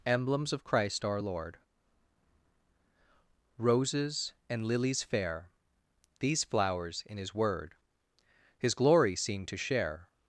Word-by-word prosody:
Emblems 130 +4 +1
of 145 -2 -4
Christ 100 0 +1
our 100 -1 -1
Lord, 90 -5 -6 2.0
Roses 135 +5 +1
and 120 -2 -4
lilies 120 +3 +1
fair, 85 -2 -3 0.7
These 150 +4 +2
flowers 90 -3 -1
in 105 - -12
His 95 +1 -7
word, 105 -4 -1 0.9
His 120 -4 +2
glory 135 - +6
seem 100 -1 -3
to - - -7
share. 85 +3 -2
110 Hz, 110 wpm, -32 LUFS, 95-130 Hz, 2.0 s, glory